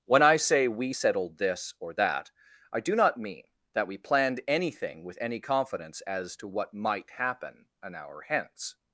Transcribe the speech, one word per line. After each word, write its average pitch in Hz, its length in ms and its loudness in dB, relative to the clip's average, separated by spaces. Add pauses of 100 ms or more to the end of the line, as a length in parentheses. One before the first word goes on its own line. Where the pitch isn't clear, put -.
When 131 160 6
I 151 140 8
say 143 320 4
we 123 260 -2
settled 98 460 0
this 92 420 -2
or 85 160 -10
that, 85 360 0 (400)
I 117 80 -2
do 175 160 0
not 208 240 4
mean 98 240 -10 (300)
that 107 140 0
we 95 100 -8
planned 135 500 0
anything 127 560 -4
with 90 180 -12
any 117 180 -4
confidence 101 640 -4
as 95 360 -8
to 107 100 -14
what 98 260 -6
might 104 380 -4
happen 76 560 -8 (160)
an 92 120 -12
hour 76 260 -14
hence. - 560 -6 (160)